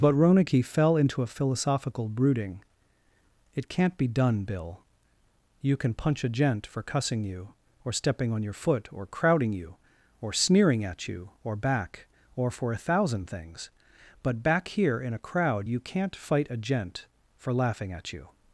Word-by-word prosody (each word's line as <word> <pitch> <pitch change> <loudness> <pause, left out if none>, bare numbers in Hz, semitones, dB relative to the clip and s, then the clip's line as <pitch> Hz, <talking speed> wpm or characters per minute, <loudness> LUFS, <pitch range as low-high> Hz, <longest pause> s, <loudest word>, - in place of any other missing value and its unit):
But 145 -1 +7
Ronicky 165 -4 +6
fell 160 +4 +4
into 140 -3 +3
a 125 - -1
philosophical 130 -2 -1
brooding. 110 -5 0 0.9
"It - - -6
can't 180 0 +1
be 135 - +2
done, 115 -4 +1
Bill. 90 -2 -9 0.8
You 140 0 +2
can 125 -3 -1
punch 145 +5 -2
a 130 - +1
gent 120 -4 +1
for 115 - -9
cussing 125 -2 -2
you, 95 -1 -10 0.3
or - - -4
stepping 120 -3 0
on 110 - -2
your 105 -1 -6
foot, - - -1
or 100 - -11
crowding 140 - +3
you, 90 -2 -10 0.4
or - - -7
sneering 180 - +6
at 90 -3 -7
you, 90 +3 -10
or 110 -2 -5
back, 110 -3 -3 0.3
or 125 -1 0
for 120 0 -4
a 115 - -4
thousand 170 - 0
things. 80 -3 -11 0.5
But 125 -4 -2
back 160 +7 +2
here 190 - +1
in 125 -2 -5
a 110 - -9
crowd 135 - 0
you 120 +1 -3
can't 190 0 -4
fight 145 -3 0
a 120 - -6
gent 115 -4 -4 0.3
for 130 - -5
laughing 115 -6 -1
at 85 - -10
you. - - -15
125 Hz, 175 wpm, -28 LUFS, 105-145 Hz, 0.9 s, But